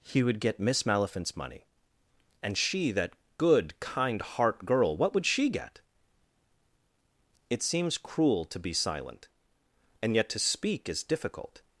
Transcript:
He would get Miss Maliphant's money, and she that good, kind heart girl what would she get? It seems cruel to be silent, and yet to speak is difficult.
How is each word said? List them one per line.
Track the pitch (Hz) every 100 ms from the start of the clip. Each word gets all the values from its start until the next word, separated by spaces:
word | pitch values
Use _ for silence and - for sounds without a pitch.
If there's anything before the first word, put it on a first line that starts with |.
He | - 139
would | 123 110
get | 117 -
Miss | 104 135
Maliphant's | 113 101 101 95 80 -
money, | 65 65 _ _ _ _ _ _ _ _
and | 104 101
she | - 190 156
that | 98 87 _ _ -
good, | 165 156 78 -
kind | - - 127 107
heart | - - 117 -
girl | 92 127 98 78
what | 185
would | 196
she | - - 277
get? | - - - _ _ _ _ _ _ _ _ _ _ _ _ _ _ _ _ _
It | 120
seems | - 170 175 -
cruel | - - 156 95
to | 80 -
be | 87
silent, | 82 98 76 64 57 - _ _ _ _ _ _ _
and | 113
yet | 110 -
to | 107
speak | - - 208 202 -
is | 80
difficult. | - 156 - - - - _ _